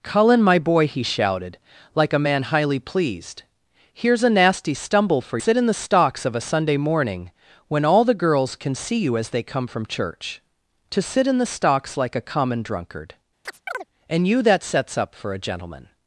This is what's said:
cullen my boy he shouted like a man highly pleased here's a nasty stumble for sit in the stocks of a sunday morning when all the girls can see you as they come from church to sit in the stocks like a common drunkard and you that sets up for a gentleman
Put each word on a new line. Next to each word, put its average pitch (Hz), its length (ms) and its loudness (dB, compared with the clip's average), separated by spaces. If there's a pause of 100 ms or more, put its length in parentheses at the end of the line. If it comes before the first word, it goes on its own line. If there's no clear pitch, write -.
cullen 233 380 4
my 185 160 6
boy 160 300 2
he 135 160 -6
shouted 95 560 -2 (340)
like 156 180 2
a 147 80 2
man 143 240 0
highly 143 360 0
pleased 123 640 -6 (500)
here's 233 300 0
a 247 80 4
nasty 185 420 2
stumble 196 480 0
for - 160 -8
sit 226 200 0
in 247 100 2
the 220 80 0
stocks 165 520 0
of 117 100 -2
a 117 40 -2
sunday 156 360 -2
morning 139 540 -2 (380)
when 151 180 0
all 196 180 6
the 240 100 2
girls 156 420 0
can 139 180 -4
see - 240 -4
you 143 180 0
as 113 140 -4
they 120 120 -2
come 123 260 -6
from 110 180 -6
church - 560 -8 (480)
to 208 100 -2
sit 262 260 0
in 262 120 0
the 247 80 0
stocks - 500 -2
like 127 200 -4
a 120 60 -2
common 123 400 -2
drunkard 87 520 -10 (960)
and 175 180 0
you 240 160 2
that 202 220 4
sets - 320 -2
up 110 180 -4
for 101 180 -8
a 95 60 -6
gentleman 87 500 -10 (180)